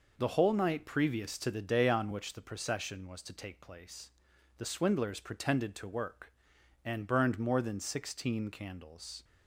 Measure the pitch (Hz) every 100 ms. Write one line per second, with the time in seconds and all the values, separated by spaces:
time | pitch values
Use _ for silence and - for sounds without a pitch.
0 | _ - 123 - 190 214 185 156 - 143
1 | 151 117 98 - 127 107 101 117 123 117
2 | 104 104 - - - 107 - 107 - 98
3 | 92 90 - 92 101 87 - 87 87 -
4 | - _ _ _ _ _ 113 - 185 185
5 | 110 95 - 107 - 139 110 101 101 110
6 | 104 - - _ _ _ _ _ 117 113
7 | 104 127 127 104 117 127 113 101 - -
8 | - - 127 113 107 - 101 92 80 82
9 | - - - _